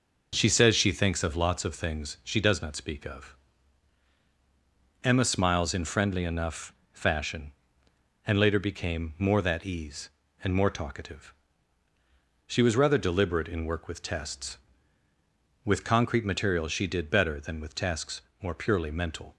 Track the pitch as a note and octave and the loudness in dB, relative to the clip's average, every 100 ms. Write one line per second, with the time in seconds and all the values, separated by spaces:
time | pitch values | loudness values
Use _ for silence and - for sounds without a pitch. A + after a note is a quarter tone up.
0 | _ _ _ - A2+ - A#2 G#2+ G#2 F2 | _ _ _ 0 2 6 6 6 0 2
1 | G2+ E2+ F2+ D#2+ E2+ F2+ F#2 - E2+ D#2 | 0 2 -2 0 0 0 -4 -4 -6 -6
2 | D2+ - - A2 G#2 F#2+ D#2 - - D2 | -8 -12 -4 2 2 2 -4 -10 -10 -10
3 | D2 C#2+ - - _ _ _ _ _ _ | -10 -14 -18 -20 _ _ _ _ _ _
4 | _ _ _ _ _ _ _ _ _ _ | _ _ _ _ _ _ _ _ _ _
5 | C3 B2+ A#2+ - F2+ F2 E2+ F#2+ D#2+ G#2+ | 2 4 4 2 4 4 2 -2 -2 0
6 | G2+ F#2 F2 E2 E2 - - _ _ - | 0 0 -2 -2 -4 -6 -16 _ _ -2
7 | G2 D2+ C#2+ D#2+ D2 _ _ _ _ _ | 0 0 -4 -8 -12 _ _ _ _ _
8 | _ _ - G2+ G#2 G2 G2+ F#2+ F2+ E2 | _ _ 0 4 6 4 -2 -4 -4 -4
9 | D#2+ D2+ G2 G#2 F2+ D#2+ G2 F2 D2+ C#2+ | -6 -2 2 4 2 -2 -4 -8 -8 -12
10 | - _ _ _ G2 F#2 G2 - D2+ - | -16 _ _ _ -2 2 2 0 -10 -10
11 | - D2 - _ _ _ _ _ _ _ | -14 -18 -20 _ _ _ _ _ _ _
12 | _ _ _ _ _ - A#2+ A2+ D3 C#3 | _ _ _ _ _ 2 4 4 4 2
13 | F#2 F2 G2 E2+ D2+ E2 D#2+ E2 - E2 | 2 2 2 0 -2 -6 -4 -6 -8 -12
14 | - E2+ D#2 - - - _ _ _ _ | -6 -6 -8 -10 -12 -14 _ _ _ _
15 | _ _ _ _ _ _ G#2+ F#2+ - A2+ | _ _ _ _ _ _ 0 0 2 2
16 | A#2+ A#2+ G2+ F2+ G#2 F2 D#2+ - F#2+ F2+ | 4 0 0 -2 0 0 -2 -4 -2 -2
17 | D#2 G#2 E2 D2 - D#2+ D#2 - F#2+ D#2+ | 2 2 2 -2 -8 -10 -10 -4 -4 -4
18 | - - _ _ F#2 E2 - G2 D#2 D#2 | -8 -14 _ _ -8 -6 0 0 0 -4
19 | E2+ - D2+ | -4 -6 -14